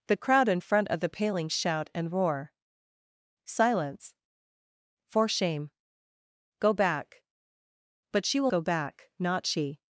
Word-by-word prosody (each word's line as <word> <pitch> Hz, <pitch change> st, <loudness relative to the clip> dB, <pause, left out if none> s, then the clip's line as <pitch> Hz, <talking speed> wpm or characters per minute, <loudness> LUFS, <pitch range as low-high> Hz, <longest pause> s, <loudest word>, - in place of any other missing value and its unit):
The 210 Hz, -, +3 dB
crowd 265 Hz, +2 st, +5 dB
in 180 Hz, -2 st, +2 dB
front 205 Hz, +1 st, +2 dB
of 170 Hz, -, -1 dB
the 175 Hz, -, -1 dB
palings 170 Hz, -2 st, -2 dB
shout 155 Hz, -3 st, 0 dB
and 165 Hz, -1 st, -4 dB
roar, 160 Hz, -6 st, -1 dB, 0.9 s
"Silence! 225 Hz, -, 0 dB, 0.9 s
for 220 Hz, 0 st, +2 dB
shame! 160 Hz, -9 st, -1 dB, 0.9 s
go 210 Hz, +1 st, +4 dB
back!" -, -, -1 dB, 0.9 s
but 205 Hz, -3 st, +1 dB
she 275 Hz, -, +2 dB
will 265 Hz, -2 st, +2 dB
go 180 Hz, -, +1 dB
back, 160 Hz, -4 st, -4 dB
not 180 Hz, 0 st, -1 dB
she. 150 Hz, -3 st, -1 dB
180 Hz, 130 wpm, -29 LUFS, 160-210 Hz, 0.9 s, crowd